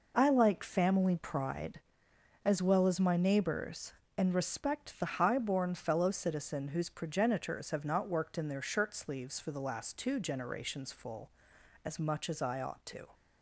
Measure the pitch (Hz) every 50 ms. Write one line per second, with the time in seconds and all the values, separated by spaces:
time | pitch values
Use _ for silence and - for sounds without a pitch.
0 | _ _ - - 269 294 277 254 233 214 185 - - - - 190 175 185 190 190
1 | 185 185 180 165 - - - 143 135 131 139 143 156 - - - _ _ _ _
2 | _ _ _ _ _ _ _ _ _ 202 202 - 185 185 190 190 185 190 175 180
3 | 185 180 175 175 180 190 202 208 190 170 - - - - 165 - - - - -
4 | _ _ _ - 190 185 175 180 175 - - - - 285 294 294 _ - - -
5 | 180 - - - 175 196 240 277 233 208 190 185 180 180 180 - - - 156 170
6 | 175 185 196 - - 180 151 147 - - 156 139 139 139 139 170 170 - _ -
7 | 170 160 151 190 214 240 226 170 - - 160 - 151 - - 147 147 151 156 185
8 | 214 214 180 160 160 - - 170 156 151 139 139 131 - - 214 208 208 - -
9 | - - 139 135 123 131 - - - 165 143 139 135 131 117 110 - - - -
10 | - 254 277 262 185 - 139 131 127 123 - 120 117 - - 143 131 - - -
11 | - 120 113 104 107 - _ _ _ _ - - - - - - _ 156 156 -
12 | 160 151 151 151 - - 160 - 147 123 123 135 131 - - - _ - - -
13 | - - - _ _ _ _ _